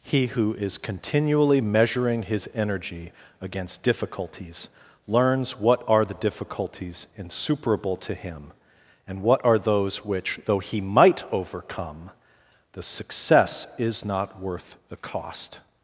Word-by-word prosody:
He 135 -3 +2
who 115 -4 0
is 100 -2 -4
continually 145 - +2
measuring 115 +2 +2
his 105 -2 -4
energy 95 -5 -4 0.3
against 90 -1 -8
difficulties, 85 -2 -4 0.4
learns 130 +3 +2
what 120 +4 +4
are 110 0 +5
the 100 - -8
difficulties 90 -1 -6
insuperable 105 - -2
to - - -7
him, 75 -5 -12 0.6
and 95 0 -9
what 120 +6 +4
are 115 -3 +6
those 100 -1 0
which, 100 -3 -3
though 105 -2 +2
he 105 +2 -5
might 95 +1 +6
overcome, 80 +4 -7 0.6
the - - -11
success - - +3
is 115 -3 -2
not 95 -1 -4
worth 95 -2 -8
the - - -13
cost. - - -9
105 Hz, 125 wpm, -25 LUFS, 95-120 Hz, 0.6 s, are